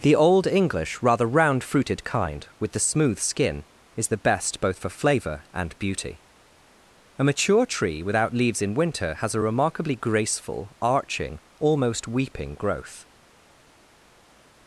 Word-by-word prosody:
The 150 +1 +7
old 180 +4 +6
English 165 - 0
rather 120 -1 +4
round 145 -1 +4
fruited 140 -4 -1
kind 80 - -4
with 110 - -4
the 110 - -4
smooth 135 - +3
skin 70 0 0 0.3
is - - 0
the - - -1
best - - +1
both - - -1
for - - -6
flavour 120 - 0
and 90 -2 -6
beauty 95 -2 -6 1.0
a - - +1
mature 200 - +4
tree 80 - -2
without 110 +5 0
leaves 120 -3 +1
in 100 0 -2
winter 155 - -1
has 110 +7 -3
a 110 - 0
remarkably 140 - 0
graceful, 110 -2 -2
arching, - - -1 0.2
almost 140 -9 +1
weeping 115 - -4
growth. - - -6
120 Hz, 140 wpm, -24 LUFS, 100-150 Hz, 1.0 s, The